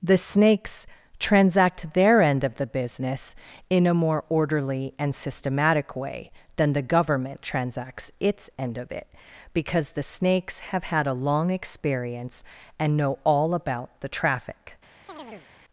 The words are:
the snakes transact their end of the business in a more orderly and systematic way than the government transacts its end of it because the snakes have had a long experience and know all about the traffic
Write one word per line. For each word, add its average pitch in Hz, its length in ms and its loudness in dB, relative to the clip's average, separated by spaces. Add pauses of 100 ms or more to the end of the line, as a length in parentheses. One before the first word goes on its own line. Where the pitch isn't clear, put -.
the 185 140 4
snakes - 680 2 (320)
transact 185 720 2
their 202 300 6
end 139 200 2
of 127 120 -4
the 135 100 -4
business 131 720 -6 (340)
in 180 160 4
a 175 80 4
more 160 360 2
orderly 139 680 0
and 143 160 -2
systematic 143 840 0
way 131 360 -10 (240)
than 147 180 2
the 143 80 0
government 139 640 0
transacts 127 760 -8
its 202 380 -2
end 123 220 -6
of 127 120 -12
it - 140 -12 (480)
because 160 380 -2
the 147 100 -6
snakes 185 580 0 (120)
have 185 140 -4
had 156 200 -2
a 135 80 -2
long 147 380 0
experience 123 920 -6 (380)
and 151 180 2
know 139 260 0
all 156 300 2
about 135 460 -4
the 135 100 -8
traffic - 680 -4 (960)